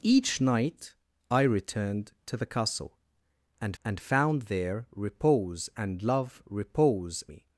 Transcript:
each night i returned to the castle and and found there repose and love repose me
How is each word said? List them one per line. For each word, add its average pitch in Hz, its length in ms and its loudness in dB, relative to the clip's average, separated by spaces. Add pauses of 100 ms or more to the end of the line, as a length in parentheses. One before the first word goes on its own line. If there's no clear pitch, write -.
each 254 380 4
night 127 540 0 (340)
i 127 140 4
returned 104 680 0 (120)
to - 100 -8
the 120 120 -4
castle - 500 -6 (640)
and 101 240 -4
and 101 160 -4
found 143 420 2
there 98 480 -4
repose 101 880 -2
and 95 260 -4
love 127 420 -2
repose 101 800 0
me - 320 -20